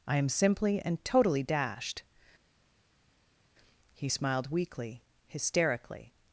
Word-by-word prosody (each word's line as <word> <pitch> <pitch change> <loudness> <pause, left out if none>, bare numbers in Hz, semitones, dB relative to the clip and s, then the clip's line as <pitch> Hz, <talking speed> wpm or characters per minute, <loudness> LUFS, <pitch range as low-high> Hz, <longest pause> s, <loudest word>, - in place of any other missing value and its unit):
"I 145 - +1
am 140 -1 +2
simply 200 +6 +3
and 170 -3 -4
totally 195 - +4
dashed!" 140 -2 -3 1.9
He 140 - -6
smiled 135 +1 -1
weakly, 120 -9 -5 0.2
hysterically. - - -1
145 Hz, 95 wpm, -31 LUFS, 130-185 Hz, 1.9 s, totally